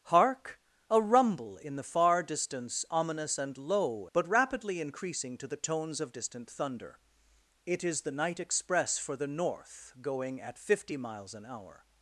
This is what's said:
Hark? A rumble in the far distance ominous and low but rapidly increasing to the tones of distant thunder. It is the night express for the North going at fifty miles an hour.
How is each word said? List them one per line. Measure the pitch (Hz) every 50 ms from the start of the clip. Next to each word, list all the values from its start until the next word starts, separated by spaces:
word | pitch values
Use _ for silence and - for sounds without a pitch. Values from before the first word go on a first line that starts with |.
| _
Hark? | - 165 175 208 262 262 - _ - - _ _ _ _ _ _ _
A | 220 226
rumble | 220 208 233 254 262 226 185 139 117 104 95
in | - 143 147 139
the | 139 131
far | - - 170 170 175 175 175
distance | 170 147 156 143 - - 147 127 123 117 - - - _
ominous | 165 165 165 165 160 156 156 151 -
and | - 139 139 131
low | 139 135 151 196 208 185 131 113 107 95 -
but | - 170 165
rapidly | 170 208 233 269 262 269 226 - 202 185 170
increasing | 156 147 139 - - 185 156 - - 127 127 120
to | -
the | 131 147
tones | - - - 160 160 156 160 151 131
of | 156 131
distant | - 127 - - - 123 117 -
thunder. | - - 151 139 127 110 104 71 - _ _ _ _ _ _ _ _ _ _ _ _ _ _
It | 175 180 175 180
is | 175 160 -
the | - 151
night | 139 143 156 175 170 185
express | 175 - - - - - 180 170 139 - - -
for | - - 139
the | 120 143
North | 139 143 156 175 156 110 - - - - - - - - 127
going | 123 143 135 131 131 131 131 131
at | 101 120 - -
fifty | - - 208 - - - 156
miles | 135 123 113 110 104 98 95 107
an | 107 104
hour. | 117 127 110 95 85 - - _ _ _ _